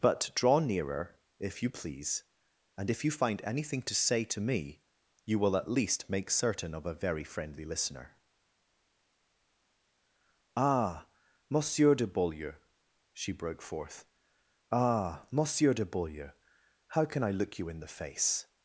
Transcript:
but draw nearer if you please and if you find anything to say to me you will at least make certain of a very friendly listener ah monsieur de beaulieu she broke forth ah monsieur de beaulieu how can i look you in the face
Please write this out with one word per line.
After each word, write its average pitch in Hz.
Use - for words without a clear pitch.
but -
draw 127
nearer 90
if -
you 123
please 71
and 98
if -
you 151
find 117
anything 135
to -
say 113
to -
me 98
you 107
will 101
at -
least 120
make 98
certain 95
of 78
a 82
very 82
friendly 76
listener 71
ah 120
monsieur 147
de 123
beaulieu 78
she -
broke 82
forth -
ah 113
monsieur 147
de 113
beaulieu 78
how 160
can 151
i 107
look 98
you 85
in 82
the 78
face -